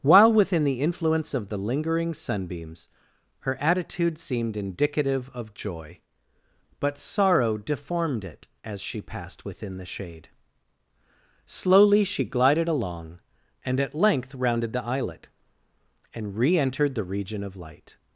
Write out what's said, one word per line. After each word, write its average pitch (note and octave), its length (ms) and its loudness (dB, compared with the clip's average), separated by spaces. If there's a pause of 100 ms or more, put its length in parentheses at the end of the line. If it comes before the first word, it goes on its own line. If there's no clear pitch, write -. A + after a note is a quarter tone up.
While G3+ 320 8
within F#3 300 4
the C3+ 180 2
influence D#3+ 540 0
of G#2 140 -4
the G#2+ 80 -4
lingering D#3 580 -2
sunbeams, F2 760 -6 (520)
her C3 200 -2
attitude E3+ 560 -2
seemed A#2 400 -2
indicative C3+ 760 0
of A2+ 200 -10
joy, E2 460 -8 (800)
but C#3+ 180 -2
sorrow D#3 600 2
deformed D3 680 -2
it D#2+ 220 -12 (160)
as G2+ 180 -6
she - 200 -6
passed F#2 440 -10
within F#2+ 320 -6
the F#2+ 80 -8
shade. E2+ 440 -10 (1160)
Slowly G3+ 580 6
she - 200 -2
glided C#3 440 2
along, E2+ 520 -4 (440)
and B2+ 160 0
at C#3 140 -4
length D#3 400 0
rounded A#2+ 400 0
the B2 100 -2
islet A#2 440 -4 (840)
and G#2 220 -6
re C#3 220 4
entered C#3 380 0
the A2+ 80 -2
region G2 400 -4
of G2 120 -10
light. D#2+ 420 -14 (180)